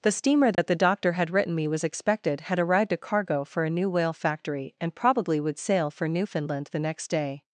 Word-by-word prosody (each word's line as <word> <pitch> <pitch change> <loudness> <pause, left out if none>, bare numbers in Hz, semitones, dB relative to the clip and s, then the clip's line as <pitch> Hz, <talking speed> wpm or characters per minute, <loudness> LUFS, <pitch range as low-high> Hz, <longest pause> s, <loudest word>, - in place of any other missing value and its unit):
The 215 - +5
steamer 275 +2 +4
that 175 -4 +1
the 180 - +2
doctor 180 +1 +3
had 175 -1 -1
written 185 -2 +1
me 160 -2 -1
was 155 +1 -2
expected 165 -1 -1
had 180 +2 -3
arrived 185 +4 +3
a 175 - +1
cargo 180 -7 -1
for 160 +3 -2
a - - -1
new 175 +4 0
whale 170 -3 +1
factory, 150 -4 -4
and 170 0 -4
probably 235 - +2
would 150 -1 -3
sail 180 -8 +1
for 165 +2 -4
Newfoundland 155 -5 -3
the 165 - -3
next 155 +1 -4
day. 145 -4 -3
170 Hz, 220 wpm, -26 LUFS, 155-190 Hz, -, The